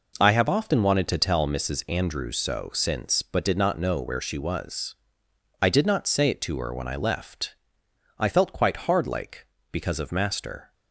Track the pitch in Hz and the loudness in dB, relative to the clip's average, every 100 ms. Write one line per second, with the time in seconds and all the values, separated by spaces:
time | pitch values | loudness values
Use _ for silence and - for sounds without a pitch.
0 | _ - 101 113 113 196 - 139 98 95 | _ 4 4 6 2 0 0 2 4 2
1 | 90 82 - 85 73 71 - 71 - 87 | 2 0 2 2 2 -2 -2 -6 -4 -2
2 | 90 73 58 - - 57 50 - - 67 | -2 -2 -6 -4 -4 -6 -6 -4 -2 -2
3 | - - - 92 90 90 98 - 90 80 | -2 -4 0 -2 0 2 2 2 0 0
4 | 62 64 - 73 76 90 - - - - | -2 -4 -4 -4 -4 -4 -6 -10 -10 -14
5 | _ _ _ _ _ _ 190 135 175 202 | _ _ _ _ _ _ 4 4 4 0
6 | - - 143 - - 71 60 62 64 69 | 0 2 2 0 -4 -4 -4 -4 -6 -2
7 | 95 85 - - - _ _ _ _ _ | -2 -2 -8 -10 -10 _ _ _ _ _
8 | _ _ 107 180 190 - 107 - - 180 | _ _ 2 4 2 2 0 0 0 2
9 | 90 57 50 - _ _ _ 85 90 78 | 2 -4 -6 -16 _ _ _ -4 -2 -2
10 | 73 90 101 - - - - _ _ | -2 -2 -2 -4 -8 -14 -16 _ _